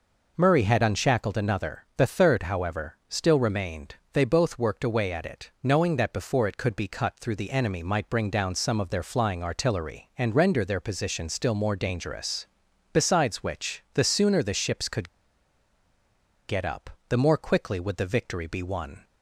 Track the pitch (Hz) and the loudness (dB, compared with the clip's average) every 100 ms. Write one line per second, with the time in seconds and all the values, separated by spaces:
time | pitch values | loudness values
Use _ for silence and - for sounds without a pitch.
0 | _ _ _ - 185 165 101 117 110 98 | _ _ _ 2 6 6 4 4 4 2
1 | 143 120 113 107 101 98 78 - _ - | 2 2 0 -2 -2 -2 -4 -8 _ 0
2 | 135 - 180 107 87 95 90 80 73 _ | 0 6 4 4 0 -4 -4 -6 -8 _
3 | _ - 170 151 117 98 92 80 71 - | _ -2 2 4 2 0 -4 -8 -14 -18
4 | _ 147 127 165 170 - 117 - 123 110 | _ 0 2 4 2 0 -2 -2 -2 0
5 | 98 85 - - - _ 127 147 175 147 | -2 -4 -8 -14 -20 _ 2 4 4 2
6 | 107 - - 135 104 - 123 101 101 - | 0 -2 -2 0 0 0 -4 -2 -6 -2
7 | 101 _ - 101 98 135 117 92 85 104 | -4 _ -6 -4 -2 -2 0 -2 -2 -2
8 | - 117 107 107 95 90 - 110 95 92 | 0 -2 0 0 -2 -2 -2 -2 -2 -4
9 | - 123 110 87 87 87 131 98 78 - | -2 -2 0 -2 -6 -2 0 -2 -4 -12
10 | _ - 120 110 190 143 95 95 - 95 | _ -4 0 4 4 2 0 -2 -4 -6
11 | 98 - 82 - 131 104 104 98 98 87 | -4 -4 -6 -2 -2 0 -2 -2 -2 -4
12 | - 53 - - - _ _ _ _ 160 | -8 -8 -6 -8 -10 _ _ _ _ 2
13 | - 180 131 - 98 78 - - _ - | 4 2 2 -2 -6 -6 -8 -10 _ 0
14 | - - 202 190 104 95 - 117 - - | 2 4 4 4 2 -2 -2 -2 -4 -6
15 | 90 _ _ _ _ _ _ _ _ _ | -8 _ _ _ _ _ _ _ _ _
16 | _ _ _ _ - 98 90 57 - - | _ _ _ _ -4 -2 -2 -6 -12 -20
17 | _ 120 147 156 - 185 - 95 92 95 | _ 2 4 2 2 0 0 -4 -4 -4
18 | 92 120 - 92 82 95 90 92 73 - | 0 0 -2 -8 -6 -6 -4 -6 -6 -14
19 | _ _ | _ _